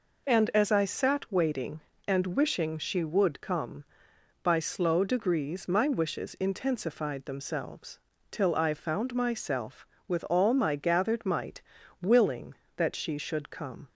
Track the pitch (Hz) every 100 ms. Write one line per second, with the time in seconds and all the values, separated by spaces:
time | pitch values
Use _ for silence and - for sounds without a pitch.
0 | _ _ - 233 214 214 208 202 202 -
1 | 262 285 - 185 160 147 123 156 _ _
2 | - 190 180 202 302 - 160 156 - 185
3 | 160 175 190 139 - 175 123 139 - _
4 | _ _ _ _ 180 165 - - 170 165
5 | 196 254 185 165 143 180 - 190 285 202
6 | 160 - - - 190 190 269 254 165 -
7 | 151 139 139 139 - 151 - - - -
8 | _ _ _ - 185 160 160 151 - 165
9 | 247 247 240 233 - 131 113 - - _
10 | - 175 - 175 202 269 185 147 170 175
11 | 190 226 196 151 135 - _ - - _
12 | 180 247 185 123 139 - _ - 165 -
13 | - 147 - 156 143 - 143 127 135